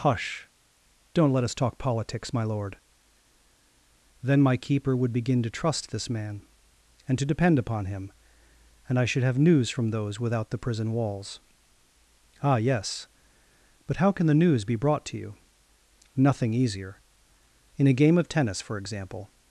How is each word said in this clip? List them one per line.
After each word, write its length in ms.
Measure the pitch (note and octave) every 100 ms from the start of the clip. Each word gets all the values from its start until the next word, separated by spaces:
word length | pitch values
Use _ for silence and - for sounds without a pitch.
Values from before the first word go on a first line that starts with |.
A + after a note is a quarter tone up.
"Hush! 460 | D3+ A2+ - - - _ _ _ _ _ _
don't 180 | - D3
let 120 | C3
us 100 | A#2+
talk 240 | - A#2+ -
politics, 560 | C3+ A2+ G#2+ A#2 -
my 100 | B2
lord." 360 | A2 G#2+ G2+ - _ _ _ _ _ _ _ _ _ _ _ _ _ _
"Then 180 | B2 C#3
my 160 | C3+ B2
keeper 400 | - C#3 C3+ B2+
would 160 | B2
begin 300 | A#2 A#2 B2+
to 80 | A2+
trust 400 | - E3 - -
this 180 | A2 -
man 320 | A2+ G#2 G2+ - _ _ _ _ _ -
and 120 | B2+
to 60 |
depend 340 | C#3 D#3 F3 D3
upon 260 | A2+ A2+
him, 260 | F#2+ G2 G2 _ _ _ _ _ _ _ -
and 80 | B2
I 80 |
should 160 | A#2+ C#3
have 160 | B2+ B2+
news 320 | D#3+ D#3 A2+
from 200 | - A2+
those 280 | A2 G#2 G2+
without 300 | A#2 A2+ A2
the 80 | B2
prison 340 | - A2 A2
walls." 480 | A2+ A2 G2+ G2+ - _ _ _ _ _ _ _ _ _ _
"Ah, 140 | C#3+
yes! 500 | B2 A#2 B2 - - - _ _ _ _ _ _ _
but 120 | - C#3
how 140 | G3
can 140 | F#3+
the 80 | D#3+
news 320 | D3 F3 C3
be 100 | G#2
brought 300 | A2+ C#3+ D3+
to 140 | - A2
you?" 160 | G2+ G2+ _ _ _ _ _ _ _
"Nothing 360 | - C#3 B2+ A#2
easier; 480 | A#2 B2+ G2+ F#2+ - _ _ _ _ _ _ _ -
in 80 |
a 80 | C#3
game 240 | B2+ D3+ F3
of 100 | -
tennis, 320 | D#3+ A#2+ F#2
for 200 | - G#2+
example." 500 | F#2+ G#2 F#2+ G2 G2 _ _